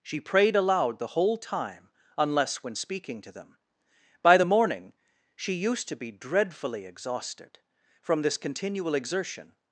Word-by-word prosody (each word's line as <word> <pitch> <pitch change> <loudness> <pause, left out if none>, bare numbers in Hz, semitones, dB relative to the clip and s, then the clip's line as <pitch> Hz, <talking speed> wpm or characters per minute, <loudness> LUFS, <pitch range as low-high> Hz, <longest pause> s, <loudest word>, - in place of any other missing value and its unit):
She 150 - -6
prayed 200 +6 +4
aloud 185 - +2
the 120 - -7
whole 200 +7 +2
time, 225 - -7 0.3
unless 145 -2 +1
when 110 - -9
speaking 180 - -7
to - - -18
them. - - -19 0.6
By 175 +1 +10
the 180 -1 +6
morning, 215 +5 +2 0.4
she 190 - -3
used 225 +7 -2
to - - -6
be 120 -2 -10
dreadfully 140 - -2
exhausted, 125 +7 -9 0.4
from 165 -3 0
this 150 - +1
continual 185 +2 -4
exertion. 170 +7 -4
170 Hz, 150 wpm, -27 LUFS, 135-195 Hz, 0.6 s, By